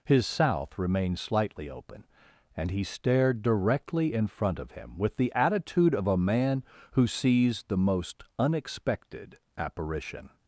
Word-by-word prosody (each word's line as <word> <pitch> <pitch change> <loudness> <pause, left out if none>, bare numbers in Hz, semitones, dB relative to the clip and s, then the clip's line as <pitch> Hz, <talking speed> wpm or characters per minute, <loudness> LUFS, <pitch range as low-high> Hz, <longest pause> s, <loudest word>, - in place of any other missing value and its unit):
His 135 -7 +5
south - - 0
remained 90 -1 -1
slightly 105 -9 -2
open, - - -15 0.5
and 85 +3 -4
he 100 +1 -2
stared 130 +2 +2
directly 120 - +1
in 110 -2 +1
front 100 -3 -3
of - - -11
him - - -15
with 105 +3 -2
the 125 -2 +1
attitude 175 +4 +3
of 100 - -1
a 95 -2 +3
man 125 +9 +1 0.3
who 125 -2 +5
sees 125 -1 +2
the 100 - -2
most 95 -1 0
unexpected 145 +3 -3 0.2
apparition. 80 -1 -7
110 Hz, 145 wpm, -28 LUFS, 95-130 Hz, 0.5 s, His